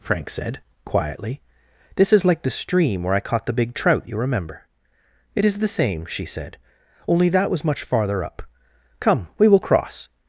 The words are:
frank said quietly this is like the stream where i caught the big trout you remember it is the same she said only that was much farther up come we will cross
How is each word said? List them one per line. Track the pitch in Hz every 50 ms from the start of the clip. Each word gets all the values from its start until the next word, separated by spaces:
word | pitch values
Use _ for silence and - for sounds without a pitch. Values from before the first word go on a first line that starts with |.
frank | _ - 98 85 76 -
said | - - - 110 131 - _ _ _ _ _
quietly | - 110 98 80 76 - - - 110 135 - _ _ _ _ _ _ _ _ _ _ -
this | - 190 -
is | 214 202 -
like | 180 170 -
the | - 131
stream | - - - - - 180 175 127 101 90 87
where | 90 95
i | 101
caught | - - 120 113 _
the | - 113
big | 120 120 117 120
trout | - - 180 151 - -
you | - -
remember | 104 123 135 135 101 85 78 73 - _ _ _ _ _ _ _ _ _ _ _ _ _ _ _
it | - 202
is | 214 196 202
the | 214
same | 208 - - 143 107 90 80 82
she | - - - 90
said | - - - 73 71 - - _ _ _ _ _ _ _ _ _
only | - 170 170 180 175
that | 165 185 196 -
was | 185 147 -
much | 156 143 - -
farther | - - 113 107 98 101 95
up | 82 - _ - - - _ _ _ _ _ _ _ _ _ _
come | - 233 180 123 87 - _
we | - 214
will | 220 202 185
cross | - - - - - - - - - - _ _ _